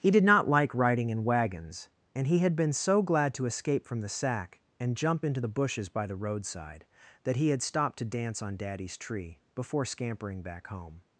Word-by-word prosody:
He 190 - +5
did 210 0 +8
not 205 -5 +8
like 145 -2 +5
riding 120 -1 +3
in 110 0 -2
wagons. 95 -9 -1 0.3
And 135 +1 -1
he 175 +1 +5
had 180 -2 +3
been 160 -2 +2
so 195 +9 +4
glad 150 -7 +2
to 130 -2 -2
escape 140 +5 -1
from 120 -3 -6
the 105 -2 -6
sack 110 -3 -3 0.2
and 125 -1 -2
jump 160 +2 0
into 135 -3 -1
the 120 - -2
bushes 110 -3 -2
by 105 +4 -4
the 100 -2 -8
roadside 95 -7 -7 0.4
that 130 -1 -1
he 155 +2 +3
had 135 -4 +1
stopped 150 +1 0
to 120 - -4
dance 115 -1 -5
on 100 -2 -7
Daddy's 95 -3 -8
tree 90 -7 -9 0.2
before 130 +2 -3
scampering 105 -5 -6
back 85 0 -12
home. 85 -4 -13
120 Hz, 210 wpm, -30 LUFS, 100-145 Hz, 0.4 s, did